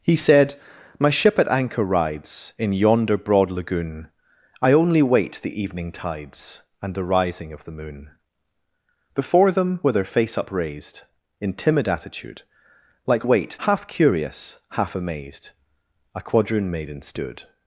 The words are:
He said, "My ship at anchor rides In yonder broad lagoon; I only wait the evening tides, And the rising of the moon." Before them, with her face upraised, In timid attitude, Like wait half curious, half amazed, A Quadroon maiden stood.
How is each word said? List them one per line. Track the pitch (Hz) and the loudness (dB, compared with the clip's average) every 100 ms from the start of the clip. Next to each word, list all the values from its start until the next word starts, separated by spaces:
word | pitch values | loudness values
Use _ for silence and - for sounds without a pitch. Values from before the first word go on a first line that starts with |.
He | - | 4
said, | 165 - 143 139 - - - - _ | 4 6 6 4 -2 -20 -20 -20 _
"My | 147 | 2
ship | 143 214 202 | 4 4 4
at | - | 0
anchor | 131 127 - | 0 -2 -2
rides | 95 92 80 76 - - - - | 0 0 0 -4 -4 -4 -6 -4
In | 110 | -2
yonder | 95 107 113 110 104 | 2 4 4 2 -2
broad | 104 101 92 | 2 2 4
lagoon; | 90 87 87 82 78 78 _ _ _ _ _ | -2 -4 -4 -4 -10 -16 _ _ _ _ _
I | 131 | 4
only | 147 175 160 | 4 4 2
wait | 135 123 87 - | 4 2 0 -6
the | 95 101 | -8 -6
evening | 101 87 85 | -8 -6 -8
tides, | - 90 78 73 - - - _ _ | -8 -8 -8 -8 -8 -6 -8 _ _
And | 98 | -8
the | 92 | -6
rising | 90 92 90 - 80 | 0 2 2 -4 -10
of | 76 | -14
the | - 78 | -14 -12
moon." | 78 71 73 _ _ _ _ _ _ _ _ _ _ | -12 -14 -18 _ _ _ _ _ _ _ _ _ _
Before | - 135 175 196 | -6 2 4 4
them, | 185 180 180 | 2 -2 0
with | 139 107 | 0 0
her | |
face | 95 - 113 - | 0 0 0 -2
upraised, | - 95 80 73 - - _ _ _ _ | -2 -4 -4 -6 -10 -12 _ _ _ _
In | 101 | -6
timid | 92 156 156 107 | -2 0 0 0
attitude, | 82 - - 57 57 _ _ _ _ _ _ - | -4 -6 -12 -12 -18 _ _ _ _ _ _ -2
Like | 117 | 0
wait | 120 113 78 - | 4 2 2 -4
half | - 202 - | 0 0 -4
curious, | - 151 87 69 - - - _ | 2 4 4 -4 -6 -6 -8 _
half | - 98 | -2 -2
amazed, | 95 90 78 69 - - _ _ _ _ _ _ | -2 -6 -8 -10 -12 -14 _ _ _ _ _ _
A | - | -14
Quadroon | - 113 101 110 95 | 2 2 2 0 -2
maiden | 82 73 73 | -4 -8 -10
stood. | - - 67 58 - _ | -8 -6 -8 -10 -18 _